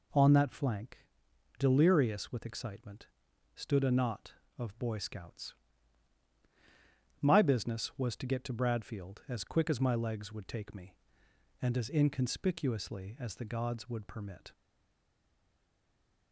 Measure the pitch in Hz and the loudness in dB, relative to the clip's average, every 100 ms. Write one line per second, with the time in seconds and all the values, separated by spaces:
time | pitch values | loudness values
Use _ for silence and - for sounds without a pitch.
0 | _ 143 139 143 143 - 139 104 107 - | _ 6 8 8 6 0 -2 -2 -6 -16
1 | _ _ _ _ _ _ 135 131 170 175 | _ _ _ _ _ _ 4 6 6 6
2 | 120 104 - 123 117 - 110 98 101 101 | 4 -2 -6 -8 -8 -8 -8 -10 -14 -16
3 | - _ _ _ _ - - 139 131 127 | -20 _ _ _ _ -18 0 2 4 2
4 | 123 101 - - _ - 117 - 120 107 | 2 -2 -10 -20 _ -8 -8 -4 -4 -4
5 | - 95 85 - - _ _ _ _ _ | -6 -10 -14 -16 -16 _ _ _ _ _
6 | _ _ _ _ _ _ - _ _ _ | _ _ _ _ _ _ -20 _ _ _
7 | _ _ 143 185 160 123 - 113 - - | _ _ 4 6 6 2 0 -6 -8 -4
8 | 127 - 127 127 - 117 123 120 - 104 | -4 -4 -4 -4 -4 -2 0 0 -4 -10
9 | 90 101 - 120 - 165 160 123 131 120 | -10 -14 -10 -10 -2 -2 0 0 0 0
10 | 113 110 101 110 - 113 101 95 90 _ | -2 -6 -8 -12 -8 -8 -8 -12 -16 _
11 | _ _ _ _ _ _ 127 123 113 156 | _ _ _ _ _ _ -2 -2 -2 2
12 | 147 135 123 - 185 180 135 110 - 98 | 2 2 -4 -2 -4 -2 -4 -4 -6 -10
13 | 95 123 120 - 110 117 120 117 - 117 | -10 -10 -10 -8 -8 -4 -4 -6 -6 -8
14 | 101 113 101 90 - _ _ _ _ _ | -8 -10 -10 -12 -18 _ _ _ _ _
15 | _ _ _ _ _ _ _ _ _ _ | _ _ _ _ _ _ _ _ _ _
16 | _ _ _ | _ _ _